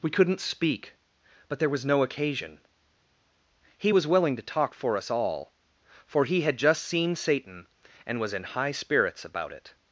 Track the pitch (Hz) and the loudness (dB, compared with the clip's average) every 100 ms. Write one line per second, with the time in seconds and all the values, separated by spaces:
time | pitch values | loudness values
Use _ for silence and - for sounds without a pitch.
0 | 160 202 175 190 - - 165 113 - _ | 0 4 2 2 -6 -2 -2 -2 -8 _
1 | _ _ _ - _ 143 156 139 135 143 | _ _ _ -20 _ -2 0 0 2 2
2 | 131 - 147 139 82 76 _ _ _ _ | 2 0 -4 -4 -8 -14 _ _ _ _
3 | _ _ _ _ _ _ _ _ 208 196 | _ _ _ _ _ _ _ _ 2 2
4 | 151 180 165 120 - 156 143 - 127 101 | 4 4 4 0 -4 -2 -2 -2 -2 -2
5 | - 120 104 78 - _ _ _ _ - | -2 -2 -2 -4 -10 _ _ _ _ -20
6 | _ 147 127 180 151 123 143 160 - 170 | _ 0 2 2 0 2 2 2 -2 -2
7 | 170 170 - 143 98 90 85 _ - - | -2 -2 0 -2 -4 -18 -18 _ -20 -18
8 | - 120 110 98 92 123 139 139 - 143 | -8 -4 -4 -4 -6 -4 -4 -6 0 2
9 | 95 - 85 87 76 71 - _ _ | 2 -2 -10 -8 -8 -10 -20 _ _